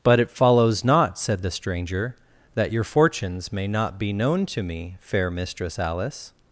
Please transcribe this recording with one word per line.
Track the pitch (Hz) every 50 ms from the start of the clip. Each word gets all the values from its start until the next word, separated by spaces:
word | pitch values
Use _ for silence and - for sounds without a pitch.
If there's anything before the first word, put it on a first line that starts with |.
| _
"But | 120 120 120
it | 117 -
follows | - - 131 123 123 120 117 113 110 98 113
not," | 123 143 165 156 90 90
said | - - - 104 87
the | 92 92
stranger, | - - - 98 90 87 87 85 92 92 107 127 127 _ _ _ _ _ _ _ _
"that | 110 104 76
your | 110 113
fortunes | 107 - - 151 156 165 - - - 92 90 90 87 -
may | 101 98 95
not | 101 104 107 110 90 90 98
be | 107 101
known | 101 101 117 135 165 190 196
to | - - -
me, | 98 87 82 82 85 87 92 -
fair | _ - - 101 92 90
Mistress | 87 90 90 87 - - 90 82 - -
Alice. | 87 82 82 87 101 139 - - - - _ _ _ _